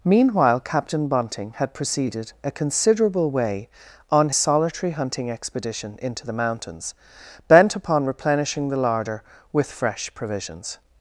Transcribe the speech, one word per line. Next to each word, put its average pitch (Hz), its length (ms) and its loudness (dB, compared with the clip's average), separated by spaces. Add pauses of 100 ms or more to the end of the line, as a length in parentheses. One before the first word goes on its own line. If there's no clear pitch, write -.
Meanwhile 185 580 4
Captain 151 460 -2
Bunting 117 500 -4
had - 160 -4
proceeded 123 600 -6 (120)
a 143 60 -2
considerable 185 800 0
way 110 380 -2 (420)
on 151 240 4
solitary 160 560 0
hunting 131 400 -6
expedition 113 720 -8
into 123 240 -8
the 120 80 -6
mountains, 113 600 -6 (540)
bent 185 280 8
upon 156 300 0
replenishing 143 640 -2
the 139 80 -2
larder 113 460 -2 (300)
with 147 180 0
fresh - 420 -4
provisions. 98 640 -8 (240)